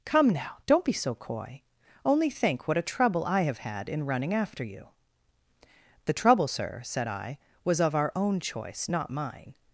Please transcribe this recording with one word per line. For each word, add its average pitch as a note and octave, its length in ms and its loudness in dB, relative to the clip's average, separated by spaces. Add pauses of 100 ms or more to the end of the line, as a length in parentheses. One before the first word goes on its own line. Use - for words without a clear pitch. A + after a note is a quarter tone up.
Come, D4+ 240 6
now, D#3 360 -2
don't E4 200 6
be B3 80 0
so B2 220 -4
coy; A#2 460 -10 (420)
only D4 260 4
think - 360 0
what D#3 120 2
a E3+ 40 2
trouble F#3 420 2
I F#3+ 180 2
have C#3+ 160 0
had G#2 300 -8
in D3 180 -2
running C#3 280 -2
after G#3+ 300 -4
you!" F#2+ 240 -12 (1200)
"The D#3 80 0
trouble, G#3+ 340 4
Sir," - 380 -6
said A#2+ 260 -4
I, G#2 320 -8 (240)
"was E3+ 180 2
of D#3 140 2
our D3 200 2
own G3 240 0
choice, - 480 -8
not C3 220 -2
mine." C3+ 460 -8 (200)